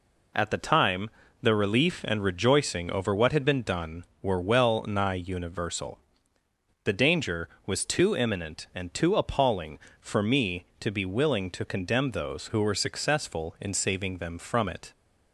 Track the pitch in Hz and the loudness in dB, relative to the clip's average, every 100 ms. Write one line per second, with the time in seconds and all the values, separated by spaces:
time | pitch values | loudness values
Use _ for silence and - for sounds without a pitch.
0 | _ _ _ - 107 98 - 156 117 92 | _ _ _ -2 0 -2 2 4 4 0
1 | 107 - - _ 117 107 101 113 175 - | -6 -12 -20 _ 2 4 4 4 2 0
2 | - 107 98 90 117 147 - 87 87 98 | -2 0 0 2 4 4 4 -4 -4 -2
3 | 98 101 123 147 135 139 110 90 82 82 | 0 2 4 4 2 0 0 -2 -4 -10
4 | - _ 95 92 90 123 120 113 - 101 | -14 _ -2 0 4 4 4 2 0 0
5 | 98 92 87 90 85 87 85 - 69 - | 0 -2 -4 -6 -6 -6 -6 -6 -8 -12
6 | _ _ _ _ _ _ _ _ - 101 | _ _ _ _ _ _ _ _ -4 2
7 | 139 175 110 85 85 - - 95 - - | 2 2 0 -4 -6 -10 -4 -4 -2 2
8 | 185 165 120 95 80 73 - 90 90 - | 2 2 0 -2 -6 -12 -12 -10 -8 0
9 | 165 202 - - 135 98 78 73 - _ | 2 2 0 2 2 2 -6 -12 -18 _
10 | - 117 104 139 101 90 _ _ 117 104 | -2 0 2 2 2 -4 _ _ -4 -4
11 | 92 104 151 113 92 - 107 101 87 117 | -4 0 0 0 -2 -6 -6 -4 0 0
12 | 139 92 71 71 - 110 104 98 - - | 0 -4 -6 -8 -4 0 0 0 -4 -2
13 | - 151 - 82 80 - 98 95 - 95 | 0 0 -2 -6 -6 -6 -6 -2 0 0
14 | 98 90 85 82 - 120 101 - - _ | -4 -6 -8 -8 -2 0 0 -4 -14 _
15 | _ _ _ | _ _ _